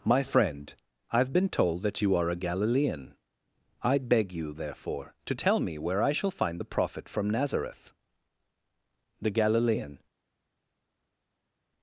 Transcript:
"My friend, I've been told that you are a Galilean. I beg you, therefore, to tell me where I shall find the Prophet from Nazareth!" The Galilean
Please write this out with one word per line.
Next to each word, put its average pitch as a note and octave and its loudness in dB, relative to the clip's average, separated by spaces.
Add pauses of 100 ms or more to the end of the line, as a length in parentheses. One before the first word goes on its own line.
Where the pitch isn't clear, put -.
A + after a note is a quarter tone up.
"My B2+ 4
friend, D#2+ 2 (380)
I've C3 2
been F#3 2
told F2+ 2
that G#2 -2
you G2 4
are E2+ 2
a F2 0
Galilean. F2+ -2 (640)
I C3 2
beg A#2 2
you, D#2+ -6
therefore, D2 -6 (100)
to C3+ -2
tell G3 0
me E2+ -4
where F2+ 0
I C#3 2
shall F#3+ -2
find F2 -2
the F2+ -6
Prophet - -4
from G#2 -2
Nazareth!" G#2+ -2 (1300)
The A2 2
Galilean G#2+ 0 (1800)